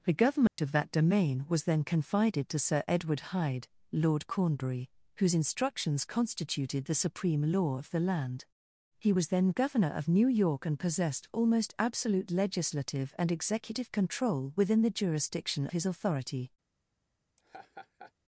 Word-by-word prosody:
The 175 - +2
government 235 - +3
of 140 - -3
that 150 -1 +1
domain 160 -5 +3
was 165 -2 0
then 155 -3 +2
confided 170 - +1
to 155 - -2
Sir 145 +1 +1
Edward 160 -4 0
Hyde 140 -8 -3 0.2
(Lord 155 -1 +1
Cornbury), 130 -8 -2 0.3
whose 185 -4 +3
instructions 160 - 0
constituted 150 - -2
the 160 - -1
supreme 160 0 0
law 160 -4 +1
of 135 - -12
the 170 - 0
land. 145 -8 -2 0.5
He 210 -2 +3
was 180 -5 +2
then 185 +1 +3
governor 250 - +1
of 150 - -6
New 200 +9 +5
York 195 - +2
and 150 -4 -2
possessed 170 -5 -1
almost 230 -1 +2
absolute 215 -4 0
legislative 155 -8 -2
and 175 -1 0
executive 220 +7 -3
control 180 - -1
within 220 +2 +4
the 230 -3 +2
jurisdiction 155 -4 -1
his 175 0 -2
authority. 140 - -3
170 Hz, 140 wpm, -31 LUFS, 145-200 Hz, 0.5 s, New